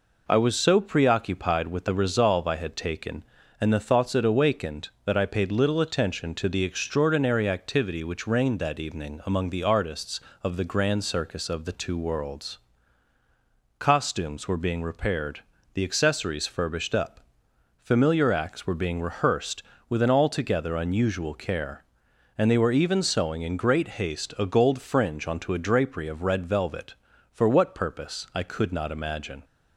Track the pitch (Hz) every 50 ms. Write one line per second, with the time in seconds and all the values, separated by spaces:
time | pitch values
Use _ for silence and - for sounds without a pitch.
0 | _ _ _ _ _ - 107 110 117 123 117 - - 170 180 214 202 - - 156
1 | 135 127 117 110 - - 90 - - 90 82 82 82 85 87 90 - - 95 95
2 | 98 92 87 123 120 107 95 87 80 82 80 78 85 78 - - - 85 80 -
3 | - 80 78 82 - _ _ _ _ _ _ _ 107 107 107 104 - - 127 120
4 | 123 - - 131 113 113 110 123 147 151 131 - - 78 76 76 - - _ _
5 | _ 101 98 101 98 92 - 107 98 92 101 110 135 147 156 160 160 160 - -
6 | 117 92 - - - 82 82 - - 95 87 95 92 90 - - - - - 139
7 | 151 156 156 151 139 123 120 113 107 101 92 90 _ - - 143 117 95 82 82
8 | 80 82 87 - - 107 113 120 131 135 117 87 87 78 73 78 80 78 78 78
9 | 73 73 76 76 - 95 98 92 92 90 90 90 85 101 110 110 90 80 78 -
10 | - - - - - - - _ - 95 87 87 92 82 - 101 98 101 104 104
11 | 101 - - 87 80 - - 85 - - 85 82 78 87 - - - - 90 85
12 | 82 82 82 78 71 71 69 - - - - _ _ _ _ _ _ _ _ _
13 | _ _ _ _ _ _ _ _ _ _ _ _ _ _ _ _ - 143 143 143
14 | - - - - 85 76 73 78 - - 92 82 85 90 85 85 82 82 80 -
15 | - 107 92 80 73 73 - - _ _ _ _ _ _ _ 98 95 90 - -
16 | 151 151 147 - - 90 76 76 - - - - 87 82 80 82 - - - 107
17 | 78 - _ - _ _ _ _ _ _ _ _ _ _ _ _ _ - 123 120
18 | 131 151 165 160 147 123 98 80 78 - - - - - 90 80 92 87 85 85
19 | 85 85 - - - 135 98 73 - - - - - _ - _ _ _ 120 113
20 | 117 123 131 139 151 143 - - - - 101 82 80 82 82 82 85 87 92 107
21 | 120 113 95 92 82 78 73 - - - 95 82 73 67 69 - _ _ _ _
22 | _ _ _ _ _ _ _ - 107 110 117 117 113 120 120 139 170 175 190 190
23 | 180 - - - 87 80 80 82 82 82 90 92 - 117 131 165 165 - - -
24 | 101 82 78 - - - - - 104 92 - 117 120 135 139 127 - - - 135
25 | 113 85 76 78 - 85 82 82 - - 92 87 85 98 113 127 139 135 - 87
26 | 78 78 78 78 87 92 95 95 87 85 101 101 92 82 - - - - - _
27 | _ _ _ _ _ _ _ - 117 110 123 170 185 - - - 95 78 - -
28 | 69 - - - - - - 92 90 - - - 113 87 87 82 78 76 78 78
29 | 78 78 76 76 73 - 69 71 - _ _ _ _ _ _